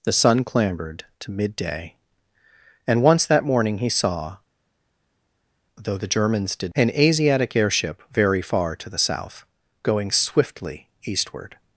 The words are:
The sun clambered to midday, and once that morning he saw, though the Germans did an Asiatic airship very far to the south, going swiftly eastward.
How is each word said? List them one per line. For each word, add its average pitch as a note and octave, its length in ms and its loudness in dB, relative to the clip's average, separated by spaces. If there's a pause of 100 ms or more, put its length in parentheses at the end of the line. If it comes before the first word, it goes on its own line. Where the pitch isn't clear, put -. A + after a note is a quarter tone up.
The A2 80 0
sun A#2 320 4
clambered E2+ 640 -2 (140)
to - 120 -12
midday, F#2 600 -6 (920)
and A#2 160 2
once D#3+ 240 6
that D3+ 160 2
morning A#2 340 0
he A#2+ 120 -4
saw, F2 480 -4 (1400)
though G#2 180 -4
the F#2+ 180 -4
Germans G#2+ 400 0
did F2 200 -8
an A#2 160 2
Asiatic D3 640 2
airship G2+ 560 0
very G2 320 2
far F2 320 -2
to - 160 -14
the F2+ 80 -8
south, - 460 -6 (400)
going G#2 260 0
swiftly - 760 -2 (160)
eastward. - 540 -8 (180)